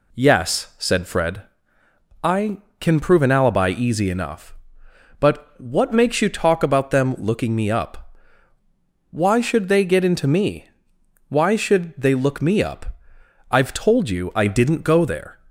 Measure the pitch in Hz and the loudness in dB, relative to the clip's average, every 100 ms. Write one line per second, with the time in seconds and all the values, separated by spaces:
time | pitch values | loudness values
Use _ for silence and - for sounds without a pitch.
0 | _ - 135 113 82 - - _ - 92 | _ 0 2 4 0 -6 -8 _ -2 -2
1 | 87 92 85 101 - _ _ _ _ _ | -2 -4 -4 -8 -18 _ _ _ _ _
2 | _ - 165 190 214 196 _ _ 165 156 | _ -6 -2 -2 -2 -6 _ _ 0 0
3 | 143 180 131 135 131 98 95 95 123 110 | 4 4 4 4 2 2 0 0 -2 0
4 | 98 90 78 78 - - - - - _ | -2 -2 -6 -10 -18 -20 -20 -20 -20 _
5 | _ - 147 147 - _ 123 147 262 220 | _ 0 0 0 -12 _ -4 -2 0 2
6 | 240 - 208 - 165 165 151 135 135 139 | 2 0 -2 0 0 2 2 0 2 0
7 | 131 127 101 117 113 113 104 110 80 - | 0 -2 -4 -2 -2 -2 -2 -2 -4 -12
8 | - - _ _ _ _ _ _ _ _ | -18 -20 _ _ _ _ _ _ _ _
9 | _ 143 185 233 233 233 185 202 185 185 | _ -4 0 0 0 -2 2 0 2 2
10 | 185 175 139 170 185 85 - _ _ _ | 2 0 0 0 -2 -6 -18 _ _ _
11 | _ _ _ 139 170 214 - 196 170 139 | _ _ _ 0 0 0 2 0 0 -2
12 | 135 135 135 - 143 202 80 67 - - | 0 2 0 0 0 0 -2 -6 -12 -12
13 | - - _ _ - 127 131 - - 247 | -20 -20 _ _ -2 0 0 0 2 2
14 | 147 90 90 107 104 98 127 165 - 165 | 0 -4 -4 0 0 2 2 0 2 2
15 | 151 78 - - - | 2 -4 -10 -20 -20